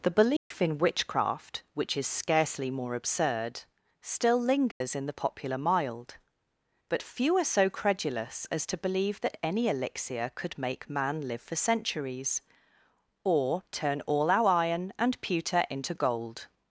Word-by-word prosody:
The 180 +4 +6
belief 245 - 0
in 155 -4 +1
witchcraft, 175 +1 +1
which - - -1
is 140 - -1
scarcely 155 -5 +1
more 125 -2 -4
absurd, 115 0 0 0.4
still 240 0 +3
lingers 240 - +1
in 140 -1 -3
the 145 0 -7
popular 130 -2 -3
mild; 135 -7 0 0.7
but - - 0
few 300 +9 +1
are 360 - +3
so 195 -7 +5
credulous 150 - -2
as 160 -1 -1
to 185 -4 -4
believe 190 +2 -1
that - - -2
any 210 +9 +1
elixir 125 - -2
could 175 - -7
make 130 -2 -5
man 145 +1 -1
live 120 -4 -5
for 165 - -8
centuries, 145 - 0 0.8
or 165 -2 +2
turn 145 -1 -1
all 150 +1 +3
our 230 -4 +6
iron 170 +1 +2
and 245 +2 +1
pewter 175 0 +1
into 135 +5 -4
gold. 115 -7 -2
155 Hz, 145 wpm, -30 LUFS, 130-190 Hz, 0.8 s, The